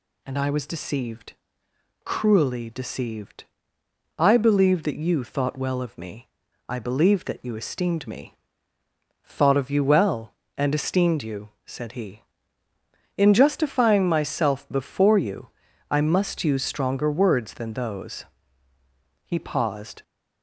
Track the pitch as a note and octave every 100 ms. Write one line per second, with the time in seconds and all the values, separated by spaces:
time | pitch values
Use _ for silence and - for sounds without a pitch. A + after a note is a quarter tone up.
0 | _ _ - C3+ C#3+ D3 - E3 - C#3
1 | A#2+ A2 - _ _ _ _ _ _ _
2 | - - G#3+ G3+ C#3 B2 A#2 A2+ B2+ -
3 | A#2+ A2 G2+ - - _ _ _ _ _
4 | _ - E3+ A#3 A3 G3+ F#3+ F3+ D3+ D3
5 | E3 D#3+ A#2+ - B2+ - C3 B2+ B2 -
6 | F2+ A2 _ _ _ _ - B2+ A2+ C3
7 | F3+ G3 - - B2 A2 - - F3+ E3
8 | A#2 D2 D2 _ _ _ _ _ _ _
9 | _ _ _ - C#3+ C#3 C3 C#3+ C#3 D3+
10 | G3+ A#2 A2+ _ _ - C#3+ D3 - F#3
11 | F3 D#3+ A2 G#2 G#2 _ - - A#2 B2+
12 | G#2+ G2+ _ _ _ _ _ _ _ _
13 | _ - G3+ G3+ C#4+ - D4 - A#3 G3+
14 | F3+ D#3+ D3+ - D3+ C3+ _ C3+ - -
15 | G3 G#3+ A#2 G2 - _ _ _ _ C#3+
16 | D3+ F3+ G3+ - D#3 C3+ - - C3 C3
17 | D3+ D3 G3 C3+ A2 - A2+ A2 A#2+ G2
18 | F#2+ - - _ _ _ _ _ _ _
19 | _ _ _ E3+ - C#3+ A2+ G#2 G#2 -
20 | _ _ _ _